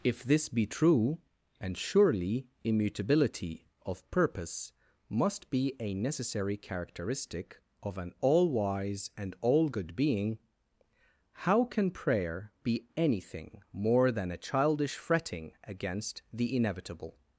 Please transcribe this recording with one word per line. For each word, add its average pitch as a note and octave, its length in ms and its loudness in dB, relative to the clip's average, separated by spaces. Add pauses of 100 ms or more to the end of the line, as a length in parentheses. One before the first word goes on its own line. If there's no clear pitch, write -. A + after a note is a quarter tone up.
If A#2+ 200 0
this D3 260 2
be A2+ 160 2
true D3 540 4 (400)
and F#2 180 -4
surely B2 720 2 (160)
immutability G#2+ 1040 0 (160)
of - 260 -8
purpose - 640 -2 (360)
must D#3 420 -2
be C3 280 -2
a G#2 140 -4
necessary G2+ 640 -2
characteristic F2+ 1000 -8 (240)
of F#2+ 160 -6
an F2+ 200 -8
all E3 300 4
wise G2+ 680 -2
and G2 260 -6
all D3 280 4
good F#2+ 300 -4
Being A2+ 400 0 (1040)
how A3+ 220 4
can G3 260 0
Prayer G2+ 600 -2 (100)
be A#2 320 0
anything A2+ 680 -2 (120)
more A#2+ 360 4
than F#2+ 220 -2
a E2+ 60 -6
childish C#3+ 580 0
fretting C#3+ 560 -2 (120)
against G2 580 -6 (100)
the A#2+ 240 -2
inevitable? F#2 640 -4 (180)